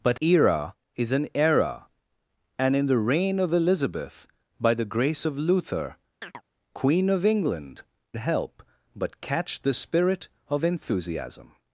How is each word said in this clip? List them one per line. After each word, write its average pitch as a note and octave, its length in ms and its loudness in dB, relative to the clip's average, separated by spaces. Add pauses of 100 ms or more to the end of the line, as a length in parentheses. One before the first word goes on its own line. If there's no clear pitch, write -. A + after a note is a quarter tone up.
But B2 180 2
era G#2 520 4 (220)
is A#2+ 160 -2
an C#3+ 240 0
era, C#3 520 2 (720)
and C3 180 2
in C#3+ 100 2
the C3 120 4
reign F3 420 0
of E3+ 140 0
Elizabeth, D3 720 -2 (340)
by A#2 140 2
the A2+ 120 0
grace B2+ 420 -2
of C#3+ 120 -2
Luther, D#3 580 -2 (760)
Queen F3+ 380 2
of F#3 140 0
England, G#2 580 0 (320)
help A2+ 480 -2 (320)
but G2 240 -6
catch - 440 -4
the C#3 100 0
spirit F3+ 560 0 (180)
of D3 160 -2
enthusiasm. E2 880 -4 (220)